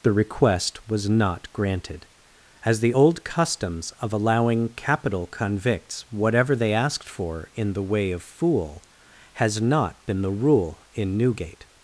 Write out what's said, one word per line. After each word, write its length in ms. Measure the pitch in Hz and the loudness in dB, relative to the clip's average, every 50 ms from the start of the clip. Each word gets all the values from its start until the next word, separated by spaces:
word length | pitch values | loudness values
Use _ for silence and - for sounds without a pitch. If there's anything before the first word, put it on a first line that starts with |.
| - | 4
The 80 | 117 | 4
request 760 | 101 104 107 - - - 139 113 92 87 - - - - - 107 | 4 4 0 0 2 2 4 4 4 2 -2 -6 -8 -10 -6 -4
was 200 | 110 104 98 101 | -4 -2 0 2
not 380 | 107 110 107 95 87 - - - - | 2 4 4 2 0 -4 -10 -12 -6
granted, 540 | - 101 98 95 90 - - 80 82 - - _ _ _ _ - - - - _ - - | -4 -2 -2 -2 -4 -6 -10 -14 -14 -16 -20 _ _ _ _ -20 -20 -20 -20 _ -6 -2
as 140 | 113 113 104 | 0 0 2
the 140 | 117 117 | 2 2
old 320 | 120 - 151 160 170 - - | 6 6 6 6 4 2 -10
customs 680 | - - 170 165 - - - - 90 85 82 85 - - - | -6 -2 -2 -2 -2 -2 -4 -4 -6 -4 -6 -8 -12 -10 -8
of 120 | - 110 107 | -6 -4 -2
allowing 560 | 104 104 113 110 117 117 117 117 117 117 113 | 0 2 2 4 4 4 2 2 0 0 -2
capital 580 | 117 - - - 147 151 - 123 98 92 87 | -6 -6 -2 -2 -2 0 0 -4 -4 -4 -6
convicts 800 | - - - 113 101 101 98 90 123 110 87 - - - - - _ | -8 -6 -6 -2 -2 -2 0 0 -2 -2 -2 -4 -12 -14 -14 -12 _
whatever 460 | 113 101 107 110 110 120 127 135 143 | -4 -2 0 2 2 2 2 2 2
they 180 | 117 117 107 104 | 0 2 0 2
asked 340 | 110 123 147 - - - | 2 0 0 -2 -6 -10
for 420 | - - - 95 82 80 80 82 - _ | -12 -8 -6 -6 -6 -6 -8 -10 -12 _
in 180 | - 110 104 92 | -4 -4 -2 -2
the 100 | 101 98 | -4 -2
way 280 | 95 104 104 101 95 | -2 0 0 0 -2
of 120 | 90 87 - | -4 -6 -8
fool 600 | - - - 165 175 160 107 82 76 73 82 - _ - - - - - - - - - | -14 -8 -2 0 0 0 0 -2 -4 -10 -16 -20 _ -20 -20 -20 -20 -20 -20 -20 -20 -2
has 280 | - 120 110 104 107 | 0 0 0 0 0
not 440 | 110 123 147 156 117 82 - - _ | 0 2 2 2 0 -2 -4 -10 _
been 160 | - 98 95 | -4 -2 -2
the 100 | 98 95 | -2 -2
rule 480 | 98 101 123 151 147 113 87 78 - - - _ - | -2 0 4 4 4 4 4 0 -8 -14 -20 _ -6
in 240 | 113 104 95 95 | -4 -4 -2 0
Newgate. 480 | 107 120 127 113 - 90 80 - _ - - _ _ | 0 0 0 0 -2 -8 -12 -12 _ -20 -20 _ _